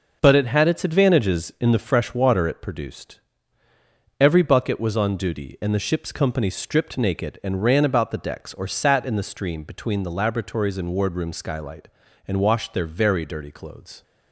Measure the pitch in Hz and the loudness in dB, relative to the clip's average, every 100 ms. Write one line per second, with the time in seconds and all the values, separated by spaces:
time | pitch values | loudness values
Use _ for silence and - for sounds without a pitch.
0 | _ _ 143 139 127 147 156 170 175 160 | _ _ 6 6 2 2 2 2 0 4
1 | 196 170 101 87 - _ 123 113 - 123 | 6 4 4 -2 -4 _ 2 2 2 0
2 | - 123 131 101 82 - 107 80 69 - | 0 0 2 4 0 -2 -10 -8 -10 -12
3 | - - _ _ _ _ _ _ _ _ | -20 -20 _ _ _ _ _ _ _ _
4 | _ _ 143 175 160 131 131 120 113 107 | _ _ 4 4 4 2 2 -2 0 0
5 | 101 95 92 78 69 71 104 104 - 160 | 0 0 -2 -4 -10 -6 -2 -2 0 -4
6 | - - 135 123 101 - - 151 - - | -4 -2 0 0 -2 -4 -2 -2 -2 -2
7 | 110 85 80 - 98 95 110 139 147 127 | -2 -2 -6 -6 -4 0 2 2 2 0
8 | 110 98 - - - - 95 - 147 135 | 0 -4 -6 -8 -12 -8 -8 -2 0 2
9 | 135 107 92 - 95 80 76 - 113 101 | 0 -4 -4 -6 -6 -6 -10 -8 -4 -4
10 | 90 87 110 117 - 113 104 95 87 92 | -4 -2 -2 -4 -6 -4 -2 -2 -4 -2
11 | 98 87 82 80 - 78 73 80 - _ | -2 -2 -6 -6 -8 -8 -8 -14 -20 _
12 | _ _ - 98 101 110 - 101 82 80 | _ _ -4 0 2 0 -2 -4 -4 0
13 | 107 92 78 80 73 - 80 78 - - | 0 0 -4 -8 -10 -14 -16 -16 -20 -20
14 | _ _ _ | _ _ _